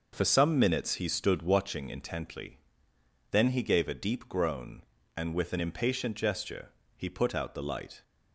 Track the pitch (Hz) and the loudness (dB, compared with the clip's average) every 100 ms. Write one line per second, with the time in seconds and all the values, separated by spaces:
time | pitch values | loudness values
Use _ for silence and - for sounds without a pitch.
0 | _ - 95 - 151 151 104 78 - - | _ -2 2 4 4 6 4 4 -2 -4
1 | 87 - 101 90 82 98 - 78 67 65 | -4 0 2 2 4 2 2 -8 -8 -10
2 | - 82 80 - 50 - _ _ _ _ | -8 -8 -8 -10 -12 -16 _ _ _ _
3 | _ _ _ 104 123 127 104 90 80 67 | _ _ _ 2 4 2 4 4 4 -2
4 | 101 123 - 92 82 69 57 57 _ _ | -2 -4 -4 0 0 0 -8 -14 _ _
5 | _ - 82 82 87 87 85 - 123 127 | _ -6 -2 0 0 0 -2 0 -2 0
6 | 120 104 107 98 - - - _ _ _ | -4 0 0 -2 -6 -10 -12 _ _ _
7 | 92 - 123 80 67 76 71 60 50 - | -8 0 0 0 -4 -4 -4 -4 -8 -18
8 | _ _ _ | _ _ _